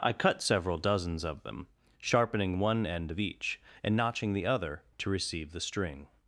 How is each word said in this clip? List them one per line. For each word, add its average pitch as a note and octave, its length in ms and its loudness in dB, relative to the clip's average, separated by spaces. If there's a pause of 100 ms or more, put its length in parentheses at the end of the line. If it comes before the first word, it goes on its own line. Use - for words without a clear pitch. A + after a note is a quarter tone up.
I A#2+ 100 2
cut - 280 2
several F2+ 360 2
dozens F2 460 0
of D#2 200 -6
them, A1 240 -10 (320)
sharpening G#2+ 600 2
one A2 260 2
end E2+ 260 -4
of E2+ 80 -4
each, - 400 -4 (240)
and G#2+ 120 2
notching A#2 380 0
the G2 120 0
other F#2 380 -2 (160)
to - 100 -4
receive E2 440 -2
the E2+ 80 -8
string. C#2+ 480 -4 (180)